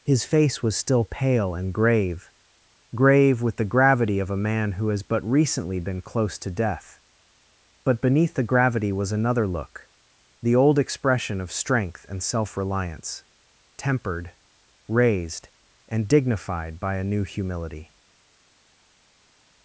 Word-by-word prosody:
His 135 Hz, -6 st, +2 dB
face 155 Hz, -6 st, +2 dB
was 110 Hz, -3 st, 0 dB
still 120 Hz, -1 st, +2 dB
pale 120 Hz, -5 st, 0 dB
and 90 Hz, +1 st, -5 dB
grave 105 Hz, -6 st, +1 dB, 0.6 s
grave 135 Hz, 0 st, +6 dB
with 120 Hz, -2 st, -2 dB
the 110 Hz, -4 st, -2 dB
gravity 125 Hz, -5 st, +4 dB
of 95 Hz, 0 st, -3 dB
a 100 Hz, +1 st, -2 dB
man 110 Hz, -1 st, -1 dB
who 110 Hz, +4 st, -4 dB
has 105 Hz, -1 st, -2 dB
but 115 Hz, +1 st, -2 dB
recently 115 Hz, -, +1 dB
been 95 Hz, +1 st, -6 dB
close 105 Hz, -1 st, -3 dB
to 100 Hz, -, -7 dB
death, 100 Hz, -2 st, -4 dB, 0.8 s
but 125 Hz, -3 st, +1 dB
beneath 145 Hz, +6 st, +3 dB
the 130 Hz, -, 0 dB
gravity 120 Hz, -3 st, +2 dB
was 100 Hz, +1 st, -3 dB
another 115 Hz, +1 st, +1 dB
look 85 Hz, -6 st, -8 dB, 0.5 s
the 120 Hz, +1 st, +3 dB
old 145 Hz, +3 st, +6 dB
expression 125 Hz, -7 st, -1 dB
of 90 Hz, -1 st, -9 dB
strength 105 Hz, -7 st, -2 dB
and 95 Hz, -1 st, -7 dB
self 110 Hz, +1 st, -2 dB
reliance, 95 Hz, -4 st, -5 dB, 0.5 s
tempered, 95 Hz, -11 st, -4 dB, 0.6 s
raised, 110 Hz, -8 st, +1 dB, 0.4 s
and 110 Hz, -1 st, -3 dB
dignified 90 Hz, -, 0 dB
by 95 Hz, -1 st, -3 dB
a 95 Hz, -, -4 dB
new 100 Hz, +1 st, -2 dB
humility. 85 Hz, -6 st, -8 dB
105 Hz, 135 wpm, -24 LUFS, 95-125 Hz, 0.8 s, grave